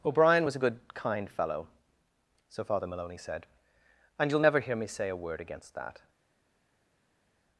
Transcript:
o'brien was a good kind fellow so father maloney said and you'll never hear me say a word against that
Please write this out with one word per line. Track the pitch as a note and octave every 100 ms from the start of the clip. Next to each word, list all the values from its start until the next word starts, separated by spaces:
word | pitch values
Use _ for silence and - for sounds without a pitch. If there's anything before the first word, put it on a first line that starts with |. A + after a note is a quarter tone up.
o'brien | D3+ C#3 D#3+ E3+
was | D#3
a | C3
good | B2+ A2+ _
kind | - B2 G#2 G2
fellow | - E2 D#2 D#2+ _ _ _ _ _ _ _ _
so | -
father | - G2
maloney | F#2 F2+ F2 F2
said | - D#2+ - _ _ _ _ _ _ -
and | C#3+
you'll | D3+
never | D#3 C#3+
hear | C3
me | A2+ G#2+
say | - G2
a |
word | F2+ E2+ D#2+
against | E2+ D2+ -
that | - B1 - _ _ _ _ _ _ _ _ _ _ _ _ _ _ _